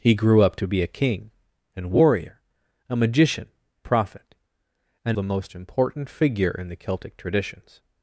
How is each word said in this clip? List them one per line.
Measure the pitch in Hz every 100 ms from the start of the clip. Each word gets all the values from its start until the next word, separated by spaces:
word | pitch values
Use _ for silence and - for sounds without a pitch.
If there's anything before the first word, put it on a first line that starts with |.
He | 117
grew | 107 110 110
up | 98
to | -
be | 95 95
a | 87
king | - 135 98 107 _ _ _ _
and | - 90
warrior, | 117 160 104 76 _ _ _ _ _ _
a |
magician | 120 113 127 156 - - _ _ _
prophet, | - 117 101 - _ _ _ _ _ _ _ _ 117
and |
the | 110
most | 98 98 -
important | - 95 - 127 147 139
figure | - 151 107 92
in | - 90
the | 87
Celtic | - 95 - -
traditions. | 87 98 95 - _ _ _ _